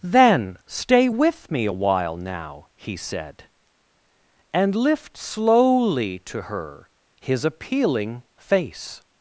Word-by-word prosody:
"Then 180 - +5
stay 250 +1 +3
with 305 - 0
me 125 -8 -1
a 105 - -1
while 95 -3 -1
now," 85 -5 -11
he - - -10
said, - - -9 1.1
and 195 +3 +2
lift 290 +7 0
slowly 225 - +2
to 90 - -9
her - - -10 0.3
his 130 +2 -2
appealing 155 - -2
face. 195 -3 -3
170 Hz, 110 wpm, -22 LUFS, -, 1.1 s, Then